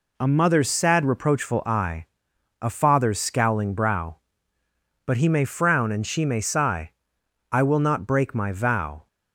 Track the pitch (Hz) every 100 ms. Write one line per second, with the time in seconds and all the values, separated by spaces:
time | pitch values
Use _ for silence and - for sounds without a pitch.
0 | _ _ 131 147 170 165 135 - 170 170
1 | 135 123 151 147 - 117 - 110 90 82
2 | - _ _ _ _ _ 117 - 151 143
3 | 120 101 - 127 113 107 101 98 110 95
4 | 82 76 _ _ _ _ _ _ _ _
5 | - 123 165 156 135 - 170 156 113 104
6 | 104 - 151 117 - 156 143 87 80 _
7 | _ _ _ _ _ 123 139 147 151 143
8 | 98 135 135 117 101 95 120 113 76 73
9 | _ _ _